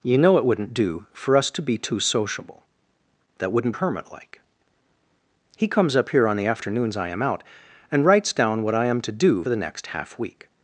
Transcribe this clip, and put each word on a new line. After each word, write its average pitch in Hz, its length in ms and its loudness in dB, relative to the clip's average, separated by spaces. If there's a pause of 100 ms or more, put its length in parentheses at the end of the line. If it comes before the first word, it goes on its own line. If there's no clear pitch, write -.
You 127 140 4
know 175 200 6
it 123 80 2
wouldn't 107 280 0
do 95 400 -2
for - 240 2
us 135 140 2
to - 100 -6
be 127 160 -2
too 110 220 -4
sociable. - 640 -4 (760)
That 92 140 -2
wouldn't 117 220 0
hermit 117 420 -6
like. - 300 -20 (1160)
He 220 100 0
comes 175 300 0
up 123 140 0
here 120 180 4
on 104 80 0
the 101 100 -2
afternoons 110 500 -4
I 90 120 -4
am 90 140 -6
out, 131 200 -4 (480)
and 143 140 2
writes 202 300 4
down 110 280 0
what 107 120 0
I 113 120 0
am 120 140 0
to 113 120 -8
do 110 360 2
the 120 80 0
next 82 320 -8
half - 300 -10
week." - 320 -10 (140)